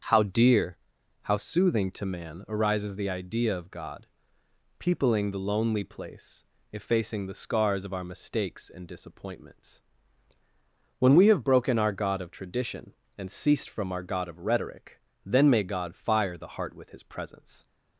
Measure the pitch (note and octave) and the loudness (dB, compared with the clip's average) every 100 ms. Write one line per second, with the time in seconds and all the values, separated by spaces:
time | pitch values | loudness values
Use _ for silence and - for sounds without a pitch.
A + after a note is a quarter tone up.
0 | - A2 G#2 A2+ B2 A2+ F2+ - _ _ | 2 2 2 4 6 6 2 -8 _ _
1 | _ _ - G#2 - F3+ F#3 A#2 F#2+ - | _ _ -2 -2 0 2 2 2 -2 -4
2 | G2 F#2 E2 D#2+ G#2+ G#2+ G#2+ G#2+ G#2 G2 | -6 -6 -8 -12 -6 0 2 0 -2 -4
3 | G2 F#2 F#2 A#2 A#2 F#2 F2 E2+ D#2+ D2 | -4 -4 -4 -2 0 -2 -6 -10 -10 -12
4 | - _ _ _ _ _ _ _ - F3+ | -16 _ _ _ _ _ _ _ -2 2
5 | C3 A2 G#2 G2 F#2+ G#2 A2+ G#2+ G2 - | 2 2 0 -2 -2 0 2 0 -4 -10
6 | F2 G2 - - _ _ _ G#2+ - A2+ | -12 -12 -18 -20 _ _ _ -14 0 0
7 | A2 G#2 F#2+ F#2+ - A2+ G#2+ G2 F#2 F#2 | 2 -4 -4 -8 -2 2 2 0 -4 -6
8 | F2+ F2+ - A2+ G2 - - - F2 F2 | -6 -10 -6 -4 -4 -6 -14 -12 -12 -12
9 | - - G2 C#2 D2 - - - _ _ | -14 -12 -10 -10 -14 -20 -20 -20 _ _
10 | _ _ _ _ _ _ _ _ _ _ | _ _ _ _ _ _ _ _ _ _
11 | B2+ D3 G3+ F#3 B2 C3 B2+ A#2 G#2+ G2 | 6 8 8 6 4 2 4 2 0 0
12 | G2 F#2+ F2+ - F#2 A#2 B2 F2+ - _ | -2 -2 -6 -10 -6 -4 -4 -8 -14 _
13 | _ - F#2+ - D3 C#3+ - - F#2+ F2+ | _ -12 -8 -2 2 2 0 -6 -4 -4
14 | F#2 F#2+ F2 E2 F#2+ A#2 F2+ D2+ - - | -4 -4 -4 -6 0 0 -2 -10 -20 -20
15 | _ _ G2 B2 D3 A#2 F#2 F#2+ F2 - | _ _ 0 4 6 4 2 -4 -4 -6
16 | - A2 G2 E2+ E2 - F2 E2+ - - | 0 2 0 -4 -10 -8 -8 -8 -16 -16
17 | - - E2 - - - _ _ _ | -12 -10 -10 -12 -20 -20 _ _ _